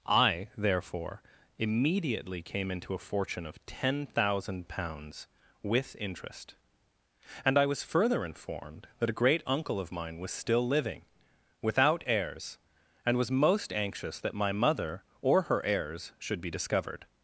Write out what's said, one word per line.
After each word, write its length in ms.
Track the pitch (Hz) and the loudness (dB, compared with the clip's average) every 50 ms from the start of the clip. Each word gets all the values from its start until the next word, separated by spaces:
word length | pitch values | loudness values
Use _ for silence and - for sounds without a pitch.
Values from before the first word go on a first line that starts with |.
| _ | _
I, 440 | - 104 117 127 110 85 85 98 107 - | 4 6 6 6 6 4 0 -6 -8 -6
therefore, 640 | 110 104 104 92 90 - - - 85 82 87 - - _ - - - - _ _ - | 0 2 2 2 2 0 -2 -6 -4 -4 -6 -8 -10 _ -20 -20 -20 -20 _ _ -2
immediately 800 | 113 107 110 117 131 151 180 196 165 143 113 - - 113 117 107 | 0 2 2 2 2 2 2 0 0 -2 -2 -4 -4 -6 -6 -6
came 300 | - - - 101 95 95 | -6 -4 -4 -2 -2 -2
into 220 | 92 90 - - 95 | -2 -4 -4 -4 -6
a 120 | 90 - | -6 -4
fortune 400 | - - 101 98 - - 90 85 | -2 -2 -2 -2 -2 -4 -6 -6
of 180 | 78 - - _ | -8 -10 -12 _
ten 400 | - - - - 131 139 143 143 | -14 -8 -2 -2 -2 0 -2 -6
thousand 640 | - - - 107 101 101 98 95 - 95 92 87 | -2 0 0 2 2 2 0 -2 -4 -6 -6 -6
pounds, 600 | - - - 87 82 78 76 76 76 - - - _ _ _ _ _ _ _ | -6 -6 -4 -4 -4 -6 -8 -10 -12 -12 -14 -18 _ _ _ _ _ _ _
with 340 | - 101 110 127 135 - - - | -2 2 2 2 2 0 -8 -8
interest; 560 | 104 98 90 - - 50 - - - - - _ _ _ _ _ _ _ _ _ _ _ _ _ _ - - - - | -6 -6 -6 -8 -10 -12 -12 -14 -16 -18 -20 _ _ _ _ _ _ _ _ _ _ _ _ _ _ -16 -16 0 0
and 100 | 135 135 | 4 4
I 120 | 143 143 | 6 4
was 160 | 139 143 - - | 4 0 -2 -6
further 420 | - - 165 208 240 240 135 92 | 0 2 2 4 4 2 0 -2
informed 600 | 82 78 - - - 82 78 73 73 78 85 - - - | -4 -6 -8 -8 -8 -8 -6 -8 -10 -12 -12 -16 -18 -4
that 140 | _ 120 110 | _ -2 -2
a 120 | 107 - | 2 4
great 200 | 117 127 156 165 - | 4 4 4 4 0
uncle 320 | 131 131 151 160 - 117 98 | -2 -2 -2 0 -2 -2 -2
of 140 | 90 82 | -2 -4
mine 260 | 92 85 82 82 82 82 | -4 -4 -4 -4 -6 -6
was 140 | 90 95 | -6 -6
still 340 | - - - - 117 120 123 | -6 -6 0 2 2 2 4
living, 380 | 120 139 151 131 107 82 - - _ _ _ _ _ _ _ _ _ _ _ | 2 0 0 0 -2 -8 -8 -14 _ _ _ _ _ _ _ _ _ _ _
without 420 | - 110 - - 131 147 165 165 - | -2 0 4 6 6 6 4 2 0
heirs, 520 | 131 117 104 90 78 78 78 - - - _ _ _ _ _ _ _ _ _ _ | 0 0 0 0 -2 -6 -8 -12 -12 -14 _ _ _ _ _ _ _ _ _ _
and 140 | 120 123 123 | 2 2 2
was 120 | 123 110 | 2 2
most 440 | 131 131 147 165 196 214 - - 110 | 4 4 6 6 4 2 0 -4 -2
anxious 460 | 107 104 101 95 - - 82 - - | -2 -2 -2 -4 -4 -6 -6 -6 -4
that 140 | - 107 - | -6 -4 -2
my 180 | 101 104 101 | 0 0 0
mother 520 | 98 104 117 143 160 120 87 80 82 95 _ _ _ _ | 2 2 2 2 2 2 -2 -4 -4 -8 _ _ _ _
or 220 | - 131 151 185 | 2 4 4 4
her 200 | 170 - 127 104 - | 4 2 0 0 2
heirs 480 | 101 104 92 78 73 80 85 - - - _ | 2 0 2 0 -2 -6 -8 -10 -12 -14 _
should 220 | - - 110 87 | -4 -4 -4 -2
be 100 | 85 87 | -2 -4
discovered. 540 | 85 90 - - 107 95 87 - - - - _ _ _ | -4 -4 -2 2 2 0 0 0 -10 -12 -14 _ _ _